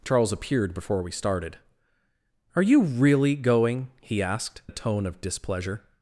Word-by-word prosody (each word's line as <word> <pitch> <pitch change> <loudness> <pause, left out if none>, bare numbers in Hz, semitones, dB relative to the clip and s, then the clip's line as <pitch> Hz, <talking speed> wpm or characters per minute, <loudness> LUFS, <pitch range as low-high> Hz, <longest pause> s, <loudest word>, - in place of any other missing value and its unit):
Charles 120 -5 +2
appeared 110 - -2
before 95 +1 -3
we 90 -1 -8
started. 90 -5 -4 1.0
"Are 175 - +4
you 275 +8 +7
really 140 - +4
going?" 125 -1 +2
he 110 -3 -4
asked, 95 -2 -4
a - - -17
tone 105 -3 -3
of 90 0 -9
displeasure. 95 +2 -5
110 Hz, 150 wpm, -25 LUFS, 95-130 Hz, 1.0 s, you